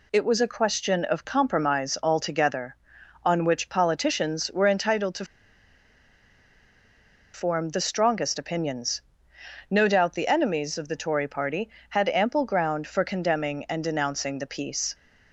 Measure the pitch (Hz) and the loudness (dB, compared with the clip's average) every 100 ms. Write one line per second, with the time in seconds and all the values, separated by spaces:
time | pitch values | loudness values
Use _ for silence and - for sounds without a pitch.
0 | _ 208 196 226 233 - 220 - - 180 | _ 0 2 2 0 2 0 0 0 0
1 | - 170 - 269 269 165 147 139 135 - | 0 -2 0 0 2 2 2 2 0 0
2 | 160 160 165 151 147 135 123 - _ - | 2 2 0 2 2 0 -10 -16 _ -20
3 | - - 175 175 165 165 - 180 175 160 | -20 -4 0 2 4 2 0 2 2 2
4 | 311 - 156 160 - 180 202 196 214 220 | 0 0 -2 -2 -4 2 2 2 0 0
5 | 196 - 196 _ _ _ _ _ _ _ | -2 -6 -12 _ _ _ _ _ _ _
6 | _ _ _ _ _ _ _ _ _ _ | _ _ _ _ _ _ _ _ _ _
7 | _ _ _ - 175 165 165 180 - - | _ _ _ -4 -2 0 -2 -4 -2 2
8 | 226 214 139 143 - 170 156 127 120 - | 2 2 -4 -6 -6 -4 -2 -4 -6 -8
9 | _ _ _ - - - - 202 214 196 | _ _ _ -20 -20 -20 0 2 4 4
10 | 175 - - 311 262 156 147 165 147 160 | 2 0 0 2 2 0 -4 -8 -8 -6
11 | 165 151 143 - 139 160 220 - - 202 | -2 -2 -2 -4 -4 -4 -8 -12 -4 0
12 | 196 180 220 294 254 190 160 151 151 - | 2 2 2 0 0 0 0 -2 -2 -2
13 | 180 190 175 156 147 143 - 160 160 156 | 0 0 0 0 -2 -4 -4 -4 -2 0
14 | 143 139 139 139 139 - 143 143 - - | -2 -2 -6 -6 -8 -8 -8 -6 -6 -8
15 | _ _ _ | _ _ _